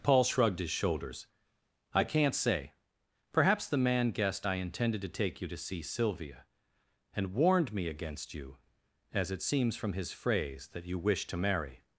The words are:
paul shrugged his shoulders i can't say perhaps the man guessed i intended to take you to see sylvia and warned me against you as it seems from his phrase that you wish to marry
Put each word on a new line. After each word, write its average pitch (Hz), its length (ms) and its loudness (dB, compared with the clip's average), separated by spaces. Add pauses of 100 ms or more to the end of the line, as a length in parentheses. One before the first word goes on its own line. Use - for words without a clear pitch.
paul 131 200 8
shrugged 110 360 2
his 85 120 -2
shoulders 73 560 -2 (640)
i 190 100 6
can't 151 320 2
say 80 380 -2 (580)
perhaps 185 360 2
the 147 100 0
man 127 340 2
guessed 98 360 -2
i 95 100 0
intended 95 460 0
to 95 60 -4
take 95 340 -2
you 90 60 -4
to 85 100 -6
see 87 240 -6
sylvia 82 640 -4 (720)
and 95 180 -2
warned 160 400 4
me 92 140 -2
against 78 460 -8
you 67 240 -10 (540)
as 95 200 0
it 92 100 -4
seems 123 340 0
from 101 180 -4
his 92 180 -4
phrase 73 560 -2
that 87 180 -10
you 90 120 -2
wish 90 300 0
to 90 100 -4
marry 85 440 -2 (160)